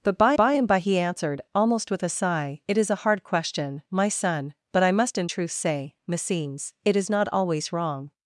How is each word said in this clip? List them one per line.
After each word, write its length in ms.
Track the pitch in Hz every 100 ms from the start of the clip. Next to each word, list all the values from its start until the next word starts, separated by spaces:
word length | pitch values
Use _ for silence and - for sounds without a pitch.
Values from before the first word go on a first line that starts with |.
But 140 | 202 190
by 160 | 226 294
by 160 | 233
and 160 | 277 233
by 120 | 190
he 200 | 190 185
answered, 420 | 175 180 156 143 -
almost 360 | 202 226 233 -
with 120 | 190
a 60 | 175
sigh, 520 | - 185 170 143 143 -
"It 100 | 202
is 140 | 208
a 60 | 202
hard 260 | 220 208
question, 600 | - 170 160 - 143 139 _
my 200 | 190 208
son, 440 | - 185 156 139 - _
but 100 | 185
I 80 | 185
must 260 | 196 247 -
in 120 | 175
truth 240 | - 170
say, 440 | - 175 147 139 _ -
meseems 680 | 170 - 180 147 139 - _
it 120 | 208 202
is 140 | 190
not 180 | 208 202
always 400 | 196 185 156 -
wrong." 380 | 170 165 139 143 _ _